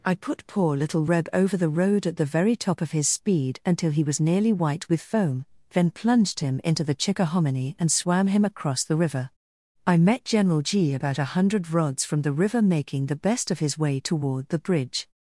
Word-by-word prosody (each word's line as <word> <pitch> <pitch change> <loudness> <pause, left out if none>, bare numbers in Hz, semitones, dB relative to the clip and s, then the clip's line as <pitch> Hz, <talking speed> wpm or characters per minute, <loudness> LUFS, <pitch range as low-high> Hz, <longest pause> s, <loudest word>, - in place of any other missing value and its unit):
I 185 -1 +1
put 295 - -8
poor 170 -8 0
little 155 +2 -1
"Reb" 165 0 +1
over 195 +1 +2
the 175 -2 +1
road 185 +5 +1
at 165 - -3
the 160 -2 0
very 165 +11 +2
top 185 -4 -3
of 165 -2 -4
his 150 -3 +2
speed 145 - 0
until 170 -3 +1
he 155 +1 +1
was 150 0 -1
nearly 190 +8 +3
white 165 -3 -2
with 165 -2 +1
foam, 150 - -2 0.2
then 175 -3 +3
plunged 225 +1 +2
him 135 -4 -3
into 165 0 0
the 145 - -1
Chickahominy 155 -7 -1
and 165 -3 +1
swam 180 +5 +3
him 205 +1 +3
across 150 -10 -2
the 160 - -1
river. 140 -6 -2 0.6
I 180 -1 +5
met 205 +10 +4
General 190 -8 +2
G 160 -1 +1
about 135 0 -3
a 140 -4 -3
hundred 185 -1 +1
rods 155 -5 0
from 155 -2 -2
the 150 0 -1
river 210 - +1
making 145 -8 0
the 150 - -3
best 200 - -1
of 190 - -2
his 145 -3 -1
way 145 -3 0
toward 140 -4 -3
the 170 - -2
bridge. 150 -6 -2
165 Hz, 210 wpm, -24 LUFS, 145-190 Hz, 0.6 s, I